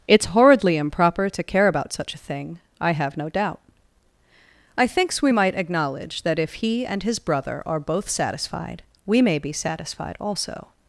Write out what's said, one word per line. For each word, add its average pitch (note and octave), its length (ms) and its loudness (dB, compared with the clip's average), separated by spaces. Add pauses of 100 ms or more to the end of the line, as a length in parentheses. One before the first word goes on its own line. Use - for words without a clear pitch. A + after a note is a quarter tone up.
It's G#3 200 6
horridly G#3 500 6
improper E3+ 520 2
to F3 140 -6
care G3+ 240 4
about D3+ 260 0
such - 200 -8
a D3+ 40 -14
thing, D3 420 -10 (200)
I E3 120 0
have D3 240 -2
no D#3 140 -4
doubt." F#3+ 320 -4 (1160)
"I B3+ 100 4
thinks - 340 0
we C#4 100 4
might G3 240 4
acknowledge D#3 680 -4
that E3 180 0
if D#3 140 -2
he A#3 320 -2
and G3 180 -6
his G#3+ 160 -2
brother C3+ 460 -4
are D#3+ 140 -2
both E3 300 -4
satisfied, - 720 -6 (240)
we A#3 160 4
may F3+ 160 4
be C#3+ 140 -6
satisfied - 680 -8
also." - 500 -8 (180)